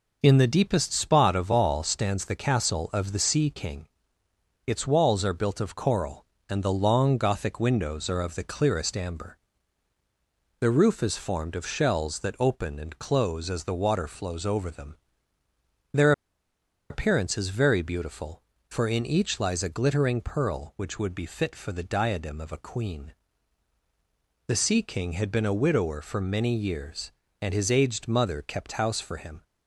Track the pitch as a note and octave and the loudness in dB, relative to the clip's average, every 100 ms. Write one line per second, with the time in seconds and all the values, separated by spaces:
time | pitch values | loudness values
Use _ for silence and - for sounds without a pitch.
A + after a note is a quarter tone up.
0 | _ _ C#3+ C3+ B2+ D#3+ G3 F3+ - - | _ _ 8 8 6 4 4 2 0 -4
1 | - D#3 A2 F2+ F2+ A#2 F#2 C#2+ E2 - | 4 6 6 4 2 2 2 0 -2 -2
2 | G2+ G2 - - - B2+ - D#2+ E2 G#2+ | -2 -2 -4 -4 0 0 0 -2 -2 -2
3 | G2 G2+ - D3+ D3+ - F2+ C#2+ D#2+ _ | -2 -2 0 2 0 -2 -8 -8 -14 _
4 | _ _ _ _ _ _ - A2+ - D3+ | _ _ _ _ _ _ -4 -4 2 4
5 | D#3 G2+ F#2+ F2 G2+ - G2+ - - A2 | 4 4 0 0 -2 -2 -6 -2 0 0
6 | D2+ - _ _ _ G2 G2 F#2+ G#2 A#2+ | -2 -8 _ _ _ -2 0 2 4 4
7 | C3+ B2+ G#2 G2+ G#2+ - A#2 B2 D2+ D#2 | 4 4 2 0 -2 0 2 2 0 -4
8 | F2+ F2+ F2 F2+ F2+ - D3 F2 - G#2 | -2 -2 -2 -6 -8 0 0 2 -2 -4
9 | F2+ E2 - - _ _ _ _ _ _ | -6 -6 -12 -18 _ _ _ _ _ _
10 | _ _ _ _ _ _ A#2+ B2 A3 - | _ _ _ _ _ _ 2 6 4 4
11 | A2 - - F2 D#2+ F2+ - - D3 F2 | -2 -2 -4 -4 -2 -6 -6 0 2 2
12 | D#2 - G2 - B2+ - E2 C#2+ D#2 - | -2 -4 -6 0 0 0 -6 -6 -10 -12
13 | - C#3 G#2 D#2+ E2 F2 - F2+ G#2 G#2 | -2 0 0 -2 -4 -6 -4 -2 0 0
14 | D2+ - F#2 E2+ G2+ G#2 F2+ D2+ D2 C#2+ | -4 -8 -8 -4 -2 -2 -4 -10 -16 -16
15 | _ _ _ _ _ _ _ _ _ C3+ | _ _ _ _ _ _ _ _ _ 2
16 | D3 C#3+ _ _ _ _ _ _ _ - | 4 4 _ _ _ _ _ _ _ -2
17 | A3 E3 F2+ - F#2+ G2+ C#3+ G2+ E2 F2 | 2 2 0 -4 -4 2 4 4 0 -4
18 | D#2+ - D2+ F#2+ _ _ _ - A2+ A#2 | -4 -8 -12 -12 _ _ _ -2 0 0
19 | A#2 D#3 G3+ - G2 F2+ F#2 D#2+ C3+ D3 | 2 0 0 0 0 0 -4 0 0 2
20 | C3+ B2 - - A#2+ C#2+ C#2+ - F#2+ - | 2 0 -2 -2 -2 -2 -8 -8 -8 -2
21 | G2+ F2+ E2+ - D#3+ - - F2+ F2 G2+ | -4 -4 -10 -4 -4 -4 -8 -6 -2 0
22 | A2+ F2+ D#2 D2+ D#2+ D#2 - B2 A2 D#2 | 0 -2 -6 -8 -10 -10 -8 -6 -6 -8
23 | C#2+ - _ _ _ _ _ _ _ _ | -12 -18 _ _ _ _ _ _ _ _
24 | _ _ _ _ - A2+ - A3+ - - | _ _ _ _ -4 -2 2 2 0 -4
25 | F2 E2 G#2 A2+ G#2+ G2+ D3+ C#3+ E2+ D2+ | -4 -2 -2 0 0 2 2 2 0 -4
26 | - G#2+ F#2+ G#2 A#2+ A#2 G2+ D#2+ E2 - | -6 -4 -2 0 0 0 -2 -4 -6 -12
27 | - _ _ _ G#2 G2+ G2+ B2+ C3+ A2+ | -12 _ _ _ -2 0 2 4 2 0
28 | - A#2 A2+ D2 - G2 - - A2+ A2+ | 0 0 0 -2 -6 -10 -8 -2 -2 -2
29 | - E2 E2+ E2 _ _ | -8 -12 -12 -16 _ _